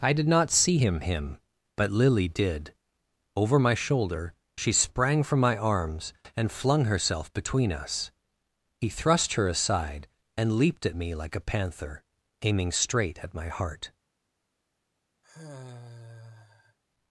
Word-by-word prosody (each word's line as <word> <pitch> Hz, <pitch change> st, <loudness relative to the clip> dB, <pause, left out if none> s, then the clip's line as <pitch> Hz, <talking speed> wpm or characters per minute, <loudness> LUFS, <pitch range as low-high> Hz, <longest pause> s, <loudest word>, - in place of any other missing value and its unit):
I -, -, +4 dB
did 155 Hz, +1 st, 0 dB
not 165 Hz, -1 st, +5 dB
see 180 Hz, -2 st, +6 dB
him 100 Hz, -, +1 dB
him, 75 Hz, -7 st, -5 dB, 0.4 s
but 105 Hz, -1 st, 0 dB
Lily 110 Hz, -5 st, +3 dB
did 85 Hz, -5 st, -3 dB, 0.6 s
over 105 Hz, +9 st, +3 dB
my 120 Hz, -2 st, +4 dB
shoulder; 90 Hz, -, -2 dB, 0.2 s
she -, -, -1 dB
sprang 130 Hz, -, +3 dB
from 145 Hz, -1 st, 0 dB
my 125 Hz, -3 st, +3 dB
arms 85 Hz, -7 st, -3 dB, 0.2 s
and 110 Hz, -2 st, 0 dB
flung 140 Hz, +1 st, +1 dB
herself 100 Hz, -4 st, -1 dB
between 130 Hz, -5 st, -1 dB
us. 75 Hz, -4 st, -5 dB, 0.7 s
He -, -, -1 dB
thrust 165 Hz, +1 st, +2 dB
her 110 Hz, -4 st, +1 dB
aside, 80 Hz, -5 st, -1 dB, 0.3 s
and 110 Hz, 0 st, 0 dB
leaped 155 Hz, +7 st, +1 dB
at -, -, -3 dB
me 85 Hz, -1 st, -6 dB
like 80 Hz, +1 st, -9 dB
a 85 Hz, -, -8 dB
panther, 95 Hz, -6 st, -6 dB, 0.4 s
aiming 95 Hz, -5 st, 0 dB
straight -, -, +1 dB
at 75 Hz, -, -13 dB
my 80 Hz, 0 st, -9 dB
heart. 85 Hz, -, -7 dB
100 Hz, 135 wpm, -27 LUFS, 85-130 Hz, 0.7 s, see